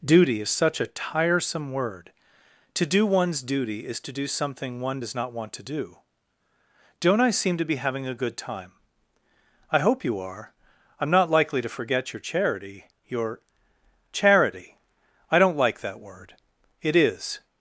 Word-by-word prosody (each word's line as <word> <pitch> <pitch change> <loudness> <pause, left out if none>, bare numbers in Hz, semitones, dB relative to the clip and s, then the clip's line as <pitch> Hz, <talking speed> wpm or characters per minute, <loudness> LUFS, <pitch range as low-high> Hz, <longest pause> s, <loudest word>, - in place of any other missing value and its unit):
Duty 150 -7 +6
is 105 - -3
such 160 -1 +2
a - - -1
tiresome 165 -2 0
word. 115 -10 -6 0.6
To 175 - +1
do 195 +7 +4
one's 180 -8 +1
duty 125 -5 -4
is 115 - -5
to - - -10
do 140 +1 -5
something 135 -3 -4
one 135 +1 -4
does 120 -4 -6
not 120 -1 -5
want 115 -2 -8
to - - -9
do. - - -8 1.0
Don't 190 +7 +5
I 250 -1 +5
seem 185 -4 +2
to 165 - -1
be 160 -2 -1
having 135 0 -3
a 130 - -4
good 120 -1 -5
time?" - - -9 1.0
"I - - +5
hope - - +1
you - - -2
are. 95 +3 -11 0.5
I'm 145 - -2
not 180 -1 +5
likely 155 -5 +3
to 115 - -7
forget 130 0 -2
your - - -9
charity, 100 -1 -3 0.2
your," 115 -2 -5 0.7
"Charity! 195 - +4 0.5
I 165 - +7
don't 185 -4 +5
like 135 - +2
that - - -7
word." - - -19 0.5
"It 155 +1 0
is 415 - +3
135 Hz, 165 wpm, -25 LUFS, 120-170 Hz, 1.0 s, I